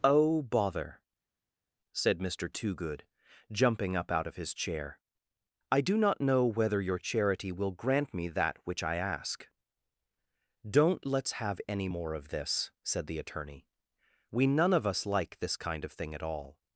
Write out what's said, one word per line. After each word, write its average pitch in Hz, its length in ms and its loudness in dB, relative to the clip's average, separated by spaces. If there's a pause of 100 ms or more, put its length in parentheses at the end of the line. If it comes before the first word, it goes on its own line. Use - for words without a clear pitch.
"Oh, 156 380 6
bother!" 101 640 0 (880)
said 92 300 2
Mister 90 260 -4
Toogood, 80 580 -4 (460)
jumping 107 460 2
up 85 120 -4
out 80 160 2
of 80 100 -10
his 82 180 -6
chair. 76 460 -6 (720)
"I 139 120 4
do 190 160 0
not 208 240 2
know 131 240 4
whether 107 340 2
your 92 180 0
charity 101 540 0
will 95 200 -2
grant 135 420 -2
me 87 160 -4
that 80 340 -2
which 90 180 -4
I 82 140 -2
ask" 87 540 -6 (1200)
"Don't 156 340 4
let's 135 280 -2
have 101 360 -4
any 98 220 -2
more 85 260 -4
of 73 160 -6
this," - 440 -4 (120)
said 82 220 -4
the 80 120 -4
attorney. 73 500 -8 (640)
"We 127 160 4
none 160 260 4
of 123 140 4
us 95 180 0
like 101 340 -2
this - 180 -4
kind 80 280 -4
of 78 80 -10
thing 78 220 -6
at 76 80 -8
all. 73 360 -6 (180)